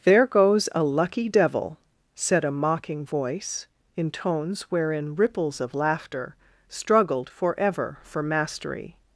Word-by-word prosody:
"There 205 +8 +8
goes 205 -3 +5
a 160 - +1
lucky 165 - 0
devil," 190 -6 +2 0.4
said 175 -4 +2
a 145 - 0
mocking 150 +1 -2
voice 140 +5 -4 0.3
in 165 -3 -2
tones 175 +3 -3
wherein 155 -4 -2
ripples 185 - 0
of 125 +2 -5
laughter 155 +2 -2 0.3
struggled 185 - +2
for 175 -2 -2
ever 190 -7 -1
for 155 - -5
mastery. 155 0 -4
160 Hz, 130 wpm, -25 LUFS, 150-195 Hz, 0.4 s, There